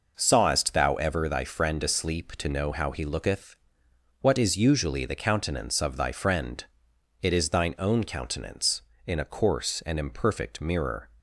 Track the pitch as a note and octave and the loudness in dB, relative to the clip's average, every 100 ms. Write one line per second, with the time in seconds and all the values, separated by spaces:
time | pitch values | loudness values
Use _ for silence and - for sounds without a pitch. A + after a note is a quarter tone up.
0 | _ - - B2+ F#2 C#2 - E2+ C#2+ - | _ -2 4 6 6 4 2 4 4 2
1 | D#2 D#2+ D#2 C#2 C2 - D#2+ D#2 D2 - | 0 0 0 -2 -4 0 0 0 -2 -2
2 | E2 E2 - - D2+ C#2+ D2 C#2+ D2 C#2 | -2 -4 -6 -6 -4 -2 -2 -2 -4 -4
3 | D2+ D#2+ G2+ G2 - - _ _ _ _ | -4 -2 0 -2 -6 -20 _ _ _ _
4 | _ _ C3 C3+ G#2 F#2 A#2+ C#3+ E2 C#2 | _ _ 2 4 2 4 4 4 2 -2
5 | B1+ - - G#2+ - C2+ G#1+ - D2 C2 | -4 -2 0 0 -2 -6 -4 -2 -2 -2
6 | B1+ - G2 F2+ B1 A#1+ - _ _ _ | -4 0 0 0 -2 -10 -14 _ _ _
7 | _ _ F#2 F2 E2 F2+ E2+ - F#2+ A#2 | _ _ 0 2 2 2 0 0 0 0
8 | G#2 D2 A#1+ - G1+ - - - _ _ | 0 -6 -8 -8 -10 -2 -2 -2 _ _
9 | - D#2+ C#2+ - G#2+ C2+ - - - D#2 | -4 -4 -4 2 2 2 -2 -6 -4 -4
10 | C#2+ - A2+ - A#1+ - D#2 F2 C2+ G#1+ | -4 0 0 0 -6 -6 -2 0 -2 -6
11 | - - | -12 -20